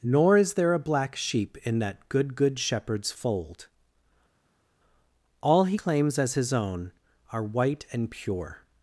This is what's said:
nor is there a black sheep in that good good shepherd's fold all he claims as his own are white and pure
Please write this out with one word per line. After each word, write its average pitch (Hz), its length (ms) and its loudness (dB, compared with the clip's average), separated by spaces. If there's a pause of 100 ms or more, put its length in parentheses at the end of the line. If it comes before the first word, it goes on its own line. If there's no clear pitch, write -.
nor 147 340 6
is 202 180 2
there 175 180 2
a 170 60 0
black 139 360 -2
sheep - 480 -4
in 113 160 0
that 101 300 -6
good 139 260 0
good 139 220 0
shepherd's 107 540 -4
fold 87 560 -6 (1700)
all 165 240 4
he 185 120 0
claims 151 460 0
as 131 160 0
his 131 220 0
own 95 360 -4 (400)
are 113 120 -6
white 123 500 -2
and 117 180 -4
pure 90 520 -8 (200)